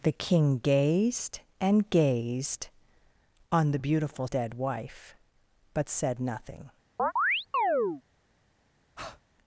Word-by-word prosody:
The 160 - +3
King 150 -6 +2
gazed 155 - +2 0.2
and 200 +2 +3
gazed 130 - 0 0.8
on 165 -3 +4
the 145 - 0
beautiful 145 -2 -2
dead 120 -3 -4
wife, 130 -3 -7 0.6
but - - -2
said 125 -1 -2
nothing. 125 -3 -8
140 Hz, 80 wpm, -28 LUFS, 125-160 Hz, 0.8 s, on